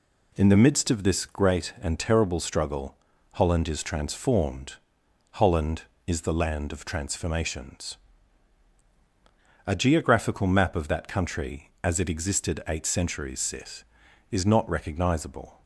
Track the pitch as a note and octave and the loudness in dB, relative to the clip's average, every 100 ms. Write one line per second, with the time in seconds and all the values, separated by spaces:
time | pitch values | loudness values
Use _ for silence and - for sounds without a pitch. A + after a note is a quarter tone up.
0 | _ _ _ - G2 G2 C3 C#3+ - A#2 | _ _ _ 4 6 8 8 6 0 0
1 | F#2+ F2+ - - G2 F2+ - - F2+ D#2+ | 2 0 -6 0 2 2 -2 -6 -4 -2
2 | - A2+ G2 E2+ - - D2+ D2 C#2 _ | 2 2 4 0 -2 -2 -2 -4 -8 _
3 | _ _ _ - F2+ E2+ D#2+ D#2 - D#2 | _ _ _ 0 4 4 0 -4 -6 -6
4 | D2 - - A2+ D2 C2 C2 - _ _ | -6 -4 0 0 0 -6 -14 -18 _ _
5 | _ _ _ - G#2 E2 D#2 D#2 - _ | _ _ _ 2 2 4 0 -4 -8 _
6 | - E2 - E2 E2 D2+ D2 C#2+ - E2 | -6 -4 -2 -2 -2 -2 -6 -10 -8 -8
7 | C#2 - F2 E2 D#2+ D2+ C2+ - - - | -6 -6 -4 -4 -4 -8 -14 -16 -16 -16
8 | _ _ _ _ _ _ _ _ _ _ | _ _ _ _ _ _ _ _ _ _
9 | _ _ _ _ _ _ - F#2+ B2+ D#3+ | _ _ _ _ _ _ -4 0 4 4
10 | - A#2 - - F#2+ F#2+ F2 F2 D2+ D#2+ | 4 2 2 -2 2 4 2 -2 -4 -4
11 | - G2 F2 - C2+ C#2 _ _ F2 F2 | -2 -4 -2 -4 -8 -10 _ _ -2 0
12 | F2+ D#2+ F2 F#2+ - D#2+ - D#2+ - - | -2 -2 -2 -2 -2 -4 -4 -6 -4 -2
13 | F2 - C#2 C2 - A#1 - - _ _ | -2 -4 -8 -6 -6 -8 -14 -18 _ _
14 | _ _ _ G2 F#2+ A2 - D#2+ - D2+ | _ _ _ 0 4 4 2 -4 -4 -2
15 | F2+ E2 - C2+ - _ | 0 0 -4 -14 -16 _